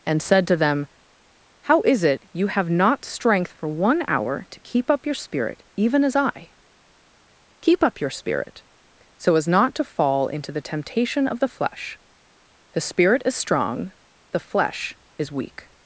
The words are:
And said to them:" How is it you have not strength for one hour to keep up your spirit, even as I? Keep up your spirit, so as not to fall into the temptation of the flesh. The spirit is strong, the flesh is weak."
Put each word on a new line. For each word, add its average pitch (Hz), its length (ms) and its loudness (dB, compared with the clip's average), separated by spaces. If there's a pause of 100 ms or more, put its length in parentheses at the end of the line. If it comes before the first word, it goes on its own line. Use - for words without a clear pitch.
And 156 160 0
said 190 260 4
to 180 100 4
them:" 147 300 0 (760)
How 311 160 4
is 233 220 2
it 143 200 2 (100)
you 185 140 -2
have 180 240 -2
not 190 340 2
strength 196 460 0
for - 180 -8
one 208 380 0
hour 131 420 -2
to - 120 -20
keep - 280 -2
up 285 160 0
your 294 100 -2
spirit, - 480 -6 (140)
even 240 260 2
as 269 120 0
I? 277 380 -2 (1080)
Keep - 220 4
up - 180 0
your 139 80 -2
spirit, - 540 -6 (520)
so 170 200 2
as 156 120 2
not 196 280 4
to 302 80 -2
fall 135 440 0
into 147 240 -8
the 147 100 -6
temptation 233 680 -2
of 240 120 -6
the 269 80 0
flesh. - 520 -8 (760)
The 165 80 -2
spirit 196 440 2
is 262 100 -2
strong, 143 560 -2 (400)
the 175 80 -2
flesh - 580 -4 (220)
is 147 120 -4
weak." - 400 -8 (140)